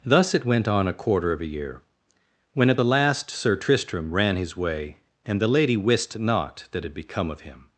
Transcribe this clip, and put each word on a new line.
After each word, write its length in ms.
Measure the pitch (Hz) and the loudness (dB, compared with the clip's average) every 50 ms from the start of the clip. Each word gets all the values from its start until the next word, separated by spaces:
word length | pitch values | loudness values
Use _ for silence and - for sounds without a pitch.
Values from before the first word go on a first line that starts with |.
| _ | _
Thus 300 | 120 131 175 180 - - | 4 4 4 4 4 0
it 120 | 160 131 | -2 2
went 220 | 120 120 117 101 | 2 2 2 2
on 200 | 110 104 101 95 | 2 2 2 0
a 60 | 92 85 | 0 -2
quarter 380 | - - 117 104 90 85 85 | -4 -2 0 0 2 2 0
of 100 | 85 82 | -2 -2
a 40 | 85 | -4
year, 360 | 78 76 76 71 67 65 65 _ _ _ _ _ _ _ _ _ _ _ _ _ _ _ | -8 -6 -8 -8 -10 -12 -14 _ _ _ _ _ _ _ _ _ _ _ _ _ _ _
when 160 | 143 123 127 | 2 4 4
at 100 | 131 | 4
the 80 | - 123 | 2 2
last 440 | 120 131 139 143 143 139 - - - | 2 2 4 2 2 0 -2 -6 -10
Sir 260 | - - - 123 98 | -12 -4 0 0 0
Tristram 580 | 95 - - 139 - - - - 87 80 80 85 | 0 2 0 2 0 0 -6 -6 -6 -6 -2 0
ran 240 | 95 104 104 95 | 0 2 2 2
his 180 | 95 90 80 - | 0 -2 -6 -4
way, 420 | 90 90 85 80 76 76 73 73 _ _ _ _ _ _ | -4 -4 -4 -4 -4 -8 -10 -12 _ _ _ _ _ _
and 160 | - 104 101 | -4 -2 0
the 60 | 110 | 2
lady 280 | 110 127 151 156 131 120 | 2 4 2 4 2 2
wist 420 | 104 95 113 120 107 - - - | 2 2 2 2 2 0 -6 -8
not 480 | 110 113 110 117 98 76 69 - - - - | -4 -2 0 0 0 -2 -4 -10 -18 -18 -10
that 120 | - 90 80 | -8 -8 -8
had 100 | 78 71 | -8 -10
become 360 | 85 82 - - 104 92 82 | -12 -14 -8 -6 -4 -4 -4
of 120 | 73 - | -6 -10
him. 260 | - 73 65 62 64 _ _ | -14 -20 -20 -20 -20 _ _